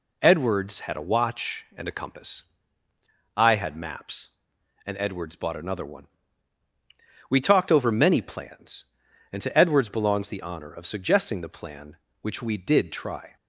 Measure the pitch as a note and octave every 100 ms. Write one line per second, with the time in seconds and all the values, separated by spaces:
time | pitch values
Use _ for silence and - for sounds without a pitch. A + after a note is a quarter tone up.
0 | _ _ D#3+ F3+ B2+ G2+ G2 - - -
1 | E2 A2+ A#2 - - - - - F2 -
2 | C#2+ - - - _ _ _ _ _ _
3 | _ _ _ - A2+ G#2+ F2+ D2+ E2 D2
4 | - - - _ _ _ _ _ - G2+
5 | G2+ F2+ E2 - E2+ D#2 E2+ F#2 D2 C#2
6 | - _ _ _ _ _ _ _ _ _
7 | _ _ - C3+ C3 G3 - D#3 A#2+ G#2+
8 | D#3+ D3+ - - C#2+ - - - _ _
9 | _ _ _ G2 B2+ D3+ F3 D3 A2+ A2+
10 | G#2+ G2+ G2 G2 F2 E2+ D2+ E2+ F2 G#2
11 | F#2+ G3 - F#2+ E2 - D#2 D2 D2 D#2
12 | _ _ G#2+ - A#2 G#2 F#2 D3 F2 -
13 | - D#2+ - _